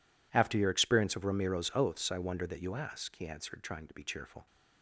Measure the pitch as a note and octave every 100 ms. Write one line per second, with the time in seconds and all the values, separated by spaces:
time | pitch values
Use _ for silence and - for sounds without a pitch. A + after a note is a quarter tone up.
0 | _ _ _ B2 A2+ G#2+ G2 F#2 - A#2
1 | G2+ - G2+ G2 F#2+ F#2 E2+ B2+ A#2+ D#2+
2 | - F2+ F2+ F2+ F2 D#2+ F2+ A2+ D3+ -
3 | - - E2 D2+ - - - D#2+ D#2 -
4 | C#2+ - C#2+ - - _ _ _